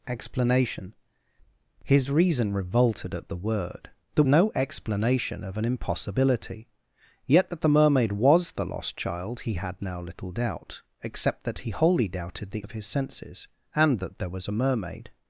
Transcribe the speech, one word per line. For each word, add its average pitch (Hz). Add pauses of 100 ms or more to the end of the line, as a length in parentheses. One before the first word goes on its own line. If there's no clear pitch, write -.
Explanation? 123 (880)
His 135
reason 139
revolted 98
at 85
the 92
word. 98 (260)
There 147
no 160
explanation 110
of 95
an 107
impossibility. 120 (580)
Yet 165
that 160
the 156
mermaid 143
was 139
the 95
lost 90
child 90
he 110
had 90
now 90
little 87
doubt, 104 (200)
except -
that 117
he 117
wholly 156
doubted 87
the 107
of -
his 110
senses, 135 (260)
and 151
that -
there 92
was 92
a 107
mermaid. 110 (180)